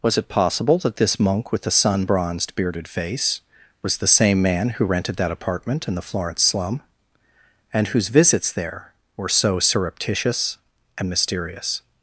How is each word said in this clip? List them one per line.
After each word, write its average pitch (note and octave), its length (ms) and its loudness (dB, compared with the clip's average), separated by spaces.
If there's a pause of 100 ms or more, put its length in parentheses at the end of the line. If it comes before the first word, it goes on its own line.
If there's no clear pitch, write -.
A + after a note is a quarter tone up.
Was A#2 160 2
it G#2+ 120 -2
possible A#2 500 2
that A#2+ 160 -2
this - 240 0
monk G2+ 320 2
with G#2+ 100 -2
the G#2 100 -4
sun G2 340 2
bronzed, F2 500 -2
bearded E2+ 320 -4
face - 540 -4 (420)
was G2 140 -2
the G2 100 -2
same G2+ 340 6
man F#2+ 280 2
who A#2 160 0
rented F#2 340 0
that F2+ 140 0
apartment F#2+ 560 -4
in G2 80 -2
the F2 60 -4
Florence E2+ 400 -4
slum, G#2 400 -2 (920)
and A2 160 2
whose A2 180 2
visits A#2+ 440 4
there - 420 -8 (240)
were F#2+ 120 -6
so F#2 300 2
surreptitious - 1000 -2 (400)
and F#2+ 120 -2
mysterious? F2 720 -4 (220)